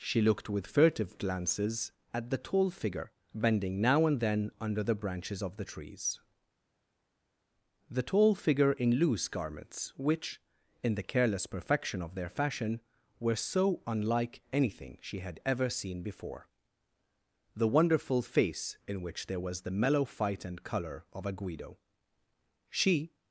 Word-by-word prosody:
She 115 - +2
looked 110 -1 +3
with 100 -2 -1
furtive 145 - +4
glances 100 +4 -1 0.2
at 120 0 -5
the 130 - +2
tall 190 -1 +2
figure 110 - -5 0.2
bending 105 -4 +1
now 140 +9 +6
and 145 -4 +2
then 105 -2 +1
under 105 -1 -1
the 115 +2 +1
branches 100 -1 -5
of 95 +1 -5
the 100 - -5
trees; - - -4 1.7
the 125 +1 -1
tall 205 - +6
figure 145 -5 +4
in 120 -3 +3
loose 125 - +3
garments, 80 -5 -6
which, 155 +4 -1 0.4
in 115 -3 +2
the 105 - -3
careless 115 -7 +2
perfection 90 - -1
of 85 +2 -8
their 90 -2 -5
fashion, 115 -4 -1 0.4
were 115 -1 +1
so 190 - +1
unlike 115 +2 0
anything 135 -6 0
she 100 - -8
had 90 -3 -9
ever 130 -1 +2
seen 90 -6 -4
before; 100 +1 -9 1.1
the 110 0 +3
wonderful 150 -3 +4
face - - 0
in 100 -2 -5
which 85 -2 -6
there 95 -2 -3
was 90 0 -4
the 90 - -5
mellow 135 +8 +3
fight 105 -6 -3
and 90 -2 -8
colour - - -5
of - - -8
a 100 - -1
Guido. 95 -4 -8 0.9
She 165 -4 +3
110 Hz, 150 wpm, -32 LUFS, 95-135 Hz, 1.7 s, now